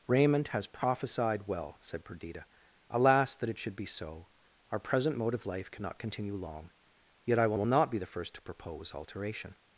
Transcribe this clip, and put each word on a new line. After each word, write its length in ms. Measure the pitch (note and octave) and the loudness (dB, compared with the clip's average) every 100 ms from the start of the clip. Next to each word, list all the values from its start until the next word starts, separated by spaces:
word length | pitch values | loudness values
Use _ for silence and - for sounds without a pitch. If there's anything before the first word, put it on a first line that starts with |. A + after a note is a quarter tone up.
| - | 4
"Raymond 420 | B2+ D3 C#3+ D3 | 6 6 4 2
has 160 | G#2+ | -2
prophesied 800 | G2+ - B2+ B2+ C3 - A2+ G#2+ G2 | -4 0 0 0 -2 0 0 0 -2
well," 300 | F2+ D2+ - | -4 -4 -10
said 240 | - E2 | -10 -10
Perdita, 420 | - F2 E2 E2 - _ _ _ _ | -10 -12 -10 -10 -14 _ _ _ _
"alas, 460 | A#2+ C3 C3+ C3 | 6 8 8 4
that 140 | - A2+ | -2 -4
it 100 | A2 | -2
should 160 | A2+ | -6
be 100 | G2 | -6
so! 440 | G2 - D#2+ D#2+ - _ _ _ _ | -8 -8 -10 -10 -16 _ _ _ _
our 80 | G#2+ | -6
present 360 | - C3 C#3+ | 0 2 2
mode 200 | A#2 A2+ | 0 0
of 100 | A#2 | -2
life 240 | G2 F#2 F#2 | -4 -6 -8
cannot 300 | - G2 - | -8 -8 -6
continue 340 | A2 - G2+ | -8 -6 -6
long, 380 | G2+ E2+ D#2 E2 _ _ _ _ _ | -4 -6 -10 -14 _ _ _ _ _
yet 140 | - A#2 | 2 4
I 80 | |
will 140 | A2+ | 6
will 140 | G#2+ A2 | 4 4
not 240 | C3+ C#3 | 4 2
be 80 | A2+ | -2
the 80 | F2+ | -4
first 260 | F2 E2+ - | -8 -8 -10
to 60 | |
propose 520 | - E2+ E2+ D#2 - | -14 -12 -10 -10 -10
alteration. 640 | D2+ D#2 G2 G#2 A2 - F#2+ _ | -10 -10 -6 -6 -6 -12 -16 _